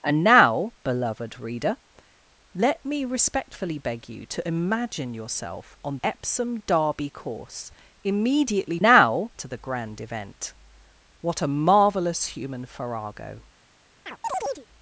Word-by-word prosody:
And 150 +2 +2
now, 230 -2 +7
beloved 120 -4 -4
reader, 120 - -4 0.8
let - - 0
me 285 -1 -3
respectfully 245 - -1
beg 115 -4 -7
you 115 - -13
to 170 - -6
imagine 170 - -3
yourself 110 +1 -8
on 140 -2 -6
Epsom 240 -3 -3
Derby 155 -4 0
Course - - -11 0.3
immediately 205 - 0
now 230 0 +7
to - - -9
the 125 -1 -10
grand 115 -3 -8
event. 110 -2 -9 0.7
What 170 -1 -3
a - - +1
marvellous 175 +4 +3
human 130 -2 -9
farrago! 115 -4 -10
160 Hz, 110 wpm, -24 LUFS, -, 0.8 s, now